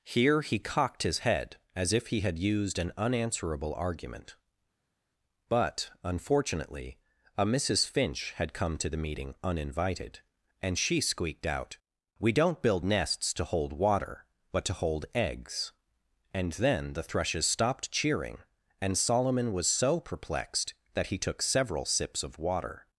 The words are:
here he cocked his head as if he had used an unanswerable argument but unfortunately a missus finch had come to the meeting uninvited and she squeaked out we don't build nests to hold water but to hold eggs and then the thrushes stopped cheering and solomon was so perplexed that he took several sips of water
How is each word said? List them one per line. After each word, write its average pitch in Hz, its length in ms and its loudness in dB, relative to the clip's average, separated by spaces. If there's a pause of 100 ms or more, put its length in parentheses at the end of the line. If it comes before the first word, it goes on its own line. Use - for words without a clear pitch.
here 147 380 4
he 117 180 0
cocked - 440 0
his 87 160 0
head 87 380 0 (180)
as 92 180 0
if 117 140 0
he 113 140 0
had 90 160 0
used 101 420 0
an 87 180 -2
unanswerable 98 760 -2
argument 82 600 -6 (1120)
but 117 400 0 (160)
unfortunately 85 960 -2 (380)
a 101 80 4
missus 113 400 2
finch - 520 -2
had 82 160 -2
come 82 240 -2
to 85 120 -2
the 78 140 -2
meeting 69 400 -6
uninvited 82 800 -2 (400)
and 92 180 0
she 170 220 2
squeaked - 440 -2
out 69 340 -4 (380)
we 113 140 2
don't 156 300 2
build 92 240 4
nests 95 500 2
to 87 120 0
hold 73 280 0
water 98 540 2 (240)
but 92 140 0
to 92 100 -2
hold 78 400 0
eggs 67 580 -2 (580)
and 90 220 0
then 90 400 0
the 78 100 -4
thrushes 82 440 0
stopped - 440 0
cheering 85 460 0 (420)
and 95 200 0
solomon 123 520 2
was 90 160 0
so 151 320 2
perplexed - 760 -4 (180)
that 92 140 -2
he 98 100 -2
took - 240 -4
several 101 460 0
sips - 360 -2
of 71 140 -10
water 82 500 -2 (120)